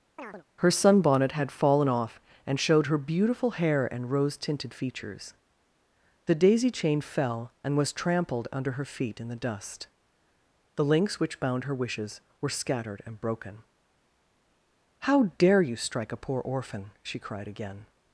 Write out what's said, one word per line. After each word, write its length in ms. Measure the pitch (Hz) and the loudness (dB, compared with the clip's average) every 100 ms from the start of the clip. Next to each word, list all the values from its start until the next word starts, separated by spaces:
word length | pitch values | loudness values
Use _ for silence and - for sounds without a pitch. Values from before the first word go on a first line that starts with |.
| _ - 233 190 - - | _ -16 -14 -16 -18 2
Her 120 | 175 | 2
sunbonnet 600 | - 202 202 160 135 135 | 6 6 8 6 4 2
had 220 | 156 139 | 0 -4
fallen 340 | - 147 143 143 | 2 4 4 4
off 320 | 120 113 - _ _ - | 0 -2 -8 _ _ -4
and 140 | 135 | -2
showed 280 | - 156 143 | 4 4 4
her 100 | 151 | -2
beautiful 540 | 135 170 220 240 247 | 0 0 0 2 -2
hair 360 | 180 165 147 123 | 0 0 2 0
and 240 | 120 123 | -4 -2
rose 240 | 139 143 - | 0 0 -2
tinted 380 | - 147 123 | -6 -6 -6
features. 600 | - 131 - 104 98 - _ _ _ _ _ _ _ _ _ - | -6 -8 -6 -12 -12 -16 _ _ _ _ _ _ _ _ _ -2
The 100 | 160 | 4
daisy 340 | 185 226 247 | 6 6 2
chain 300 | - 160 147 | 0 0 0
fell 540 | - - 127 117 117 _ | -2 -2 -2 -4 -8 _
and 140 | 139 143 | -2 0
was 160 | 143 | 0
trampled 560 | - 175 175 175 123 113 | -2 0 0 0 -4 -4
under 200 | 135 131 | -4 -4
her 120 | 123 | -6
feet 380 | 139 - 123 - | -10 -6 -6 -6
in 80 | 117 | -10
the 80 | 117 | -6
dust, 500 | 127 101 - - - _ _ _ _ _ _ _ _ - | -6 -6 -12 -16 -18 _ _ _ _ _ _ _ _ -2
the 80 | |
links 340 | 143 156 202 - | 2 2 2 -2
which 220 | 160 - | -4 -2
bound 240 | 135 127 | -2 -2
her 100 | 127 | -4
wishes 460 | 131 120 - 107 - _ _ | -4 -4 -6 -8 -10 _ _
were 140 | 143 - | -6 -6
scattered 460 | - 127 113 101 - | -4 -4 -6 -12 -12
and 160 | 110 | -6
broken. 420 | 117 113 98 110 _ _ _ _ _ _ _ _ _ _ _ _ _ _ - | -4 -4 -8 -16 _ _ _ _ _ _ _ _ _ _ _ _ _ _ 2
"How 240 | 285 208 _ | 4 2 _
dare 240 | 175 196 | 6 6
you 160 | 151 117 | 4 -2
strike 340 | - - 110 | -6 -6 -6
a 60 | 117 | -8
poor 240 | - 131 | -4 -4
orphan?" 500 | - 131 - 104 101 _ | -4 -6 -6 -12 -12 _
she 160 | - 120 | -12 -12
cried 280 | - 104 101 | -10 -10 -10
again. 380 | 101 104 98 107 _ _ | -10 -12 -12 -18 _ _